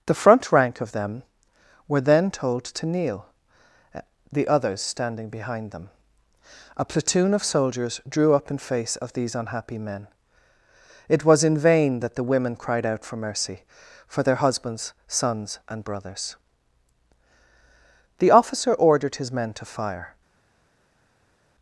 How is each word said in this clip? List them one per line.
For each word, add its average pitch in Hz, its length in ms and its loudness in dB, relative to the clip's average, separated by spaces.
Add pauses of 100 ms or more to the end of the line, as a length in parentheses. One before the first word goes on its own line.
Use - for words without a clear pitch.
The 165 80 0
front - 360 6
rank 127 300 4
of 110 120 -6
them 104 320 -6 (640)
were 143 140 2
then 156 300 4
told 123 320 -4
to - 220 -10
kneel, 160 400 -4 (1040)
the 139 160 0
others 123 340 0
standing 113 480 -8
behind 110 420 -10
them. 87 180 -14 (880)
A 139 80 -4
platoon 180 480 0
of 208 100 -2
soldiers 127 640 -2
drew 151 260 4
up 143 160 0
in 143 80 -4
face 120 400 -4
of 123 160 -10
these 120 220 -4
unhappy 120 420 -8
men. 104 300 -10 (1000)
It 151 160 2
was 156 180 8
in 156 140 4
vain 147 420 4
that 117 160 -6
the 127 80 -4
women 123 320 0
cried 117 300 -4
out 110 180 -4
for - 140 -12
mercy 104 460 -8 (440)
for - 160 -4
their 127 140 2
husbands, 123 560 -2 (140)
sons, 110 520 -4 (100)
and 110 140 -10
brothers. 98 520 -10 (1800)
The 185 140 4
officer 240 420 4
ordered 147 420 4
his 127 160 -8
men 117 220 -4
to - 120 -14
fire. 98 500 -8 (1500)